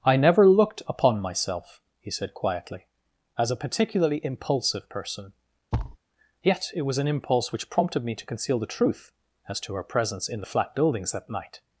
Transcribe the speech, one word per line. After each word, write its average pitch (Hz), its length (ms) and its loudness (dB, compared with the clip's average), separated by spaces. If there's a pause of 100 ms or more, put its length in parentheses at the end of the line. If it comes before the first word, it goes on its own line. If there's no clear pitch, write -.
"I 131 140 6
never 180 300 8
looked 208 400 6
upon 113 340 2
myself," 90 580 -6 (200)
he - 100 -14
said 95 240 -8
quietly, - 540 -4 (500)
"as 117 140 0
a 123 100 -4
particularly 160 640 0
impulsive 131 640 -4
person. 98 460 -10 (1080)
Yet - 320 0
it 160 80 -4
was 135 160 0
an 143 80 0
impulse 135 440 0
which - 200 -8
prompted 175 340 0
me 113 100 -4
to - 120 -14
conceal 123 320 -2
the 107 80 -4
truth - 440 -2 (360)
as 98 140 -6
to - 140 -10
her 95 80 -4
presence 110 440 -4
in 110 140 -8
the 92 120 -12
flat - 220 -2
buildings 127 380 0
that - 180 -10
night. - 320 -10 (200)